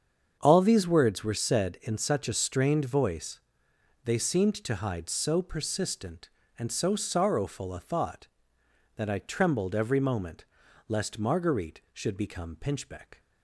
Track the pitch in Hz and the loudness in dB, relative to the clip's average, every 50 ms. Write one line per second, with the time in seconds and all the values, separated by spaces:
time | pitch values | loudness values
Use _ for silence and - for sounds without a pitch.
0 | _ _ _ _ _ _ _ _ - 139 160 185 185 214 233 220 180 175 170 160 | _ _ _ _ _ _ _ _ 6 8 8 8 8 8 6 6 4 4 4 6
1 | 131 110 95 - - 107 104 - - - 139 110 98 90 87 - - 127 110 107 | 6 4 2 0 -4 -4 -2 -2 0 2 2 2 2 0 -4 -8 -6 -6 -4 -4
2 | - - 147 131 - - 107 - - - - 131 131 139 151 156 143 123 127 143 | -2 -2 -2 -2 -2 -4 -2 -2 -4 -2 0 0 2 2 2 0 0 0 0 0
3 | 131 98 85 78 - - - _ _ _ _ _ _ _ _ _ _ _ _ _ | 0 0 -2 -6 -10 -14 -16 _ _ _ _ _ _ _ _ _ _ _ _ _
4 | _ 117 117 117 - - - 175 202 214 196 - _ - 113 87 110 104 90 85 | _ -2 -2 0 0 0 2 2 2 2 0 -2 _ -6 -4 -4 -2 -4 -4 -6
5 | 82 - - - - 147 156 180 180 - - 160 - - - - 185 - - _ | -8 -8 -6 -4 -2 0 0 0 -2 -4 -8 -8 -6 -6 -4 -4 -4 -6 -6 _
6 | - 90 82 85 - _ _ _ _ _ _ - 117 117 - - - 180 208 196 | -10 -14 -14 -16 -20 _ _ _ _ _ _ -8 -6 -6 -4 -2 0 0 0 -2
7 | - - - 175 185 208 180 117 98 87 - - 98 92 92 87 - - 170 170 | -4 -2 0 2 2 2 2 0 -2 -4 -6 -8 -8 -8 -8 -10 -8 -4 -2 -2
8 | 131 82 - - - _ _ _ _ _ _ _ _ _ _ _ _ _ _ - | -2 -2 -6 -16 -20 _ _ _ _ _ _ _ _ _ _ _ _ _ _ -6
9 | 110 104 101 95 - - - - 190 175 147 117 95 92 98 107 110 110 135 139 | -4 -2 -2 -4 -6 -8 -2 0 2 2 2 0 -2 -2 0 -2 0 2 0 0
10 | 139 135 127 107 92 82 80 - - _ _ _ _ - - - _ - 107 107 | 2 0 0 -2 -4 -6 -10 -16 -20 _ _ _ _ -20 -20 -20 _ -4 -2 -2
11 | 101 - - 113 107 117 151 185 170 175 143 107 85 78 - - _ _ _ - | -2 -4 -6 -4 -2 0 0 0 0 0 0 0 -2 -6 -12 -18 _ _ _ -6
12 | - 120 98 92 104 101 - 95 85 82 82 - - 143 143 135 - _ - - | -6 -6 -4 -4 -6 -6 -6 -10 -10 -10 -12 -6 -4 -4 -4 -4 -6 _ -16 -18
13 | - _ - _ _ _ _ _ | -18 _ -20 _ _ _ _ _